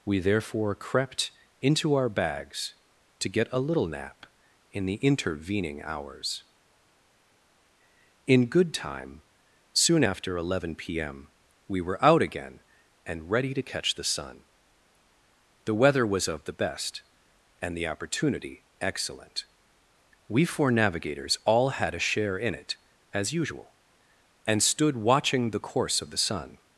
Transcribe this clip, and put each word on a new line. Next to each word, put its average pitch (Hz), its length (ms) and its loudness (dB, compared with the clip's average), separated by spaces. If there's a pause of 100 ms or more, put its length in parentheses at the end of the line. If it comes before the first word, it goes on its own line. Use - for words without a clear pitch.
We 101 140 2
therefore 104 560 0
crept - 560 -2 (300)
into 151 320 4
our 131 160 2
bags 78 680 -4 (440)
to - 100 -4
get 110 220 0
a 127 80 -2
little 139 280 0
nap 71 380 -10 (460)
in 98 140 -4
the 95 100 0
intervening 90 880 -2
hours. 69 600 -8 (1800)
In 127 220 6
good 170 260 4
time 69 480 -10 (520)
soon 165 300 6
after 95 360 0
eleven 85 380 -2
P 82 260 -4
M 69 280 -8 (380)
we 92 140 -2
were 90 220 -2
out 147 200 8
again, 67 380 -6 (440)
and 82 240 -8
ready 131 240 0
to 135 80 -4
catch - 340 -4
the 71 100 -10
sun; 64 400 -6 (1200)
the 110 100 -2
weather 131 320 6
was 95 220 0
of 78 160 -6
the - 80 -8
best, - 500 -4 (580)
and 87 160 -6
the 82 100 -2
opportunity 80 800 -4 (160)
excellent. - 640 -6 (840)
We 131 160 4
four 143 260 2
navigators 85 760 0
all 120 260 4
had 87 240 -2
a 85 40 -8
share 101 380 -2
in 104 180 -2
it, - 220 -10 (360)
as 101 200 -2
usual, 120 420 -6 (720)
and 107 160 4
stood 151 340 2
watching 120 540 2
the 104 100 -2
course - 400 -2
of 73 100 -10
the 76 80 -4
sun. 80 400 -4 (180)